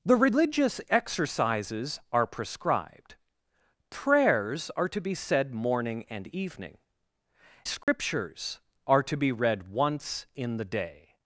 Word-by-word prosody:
The 250 - +7
religious 275 +1 +4
exercises 115 - 0
are 120 -1 +4
prescribed, - - -4 0.7
prayers 165 - +3
are 180 +2 0
to 210 - -4
be 195 0 -3
said 135 -5 0
morning 115 -1 -2
and 105 -4 -9
evening, 170 - -8 0.8
Scriptures - - -2 0.3
are 135 0 +6
to 145 +3 -3
be 140 -2 +2
read 110 -6 0
once 145 +7 -1
in 120 -4 -5
the 110 - -4
day. 95 - -7
135 Hz, 115 wpm, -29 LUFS, 115-185 Hz, 0.8 s, The